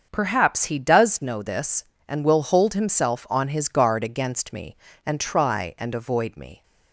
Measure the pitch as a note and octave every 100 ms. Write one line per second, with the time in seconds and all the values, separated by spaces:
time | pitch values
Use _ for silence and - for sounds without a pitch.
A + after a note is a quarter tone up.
0 | _ - G3 B3 F3+ - - D3 C3 F3
1 | A3+ - C3 A2 G#2 G2 - - _ _
2 | - D3 D3 D#3 C#3+ F3+ G#3 G3 G#3+ -
3 | B2+ A#2+ - B2+ C#3 D3+ D3 D3 A#2+ A2+
4 | A2+ A#2+ B2+ B2 - G#2+ F2 - - -
5 | - D3 - F3 C#3 G#2 F2+ - A#2+ A#2
6 | A#2 A#2+ A2+ G#2+ B1+ - _ _ _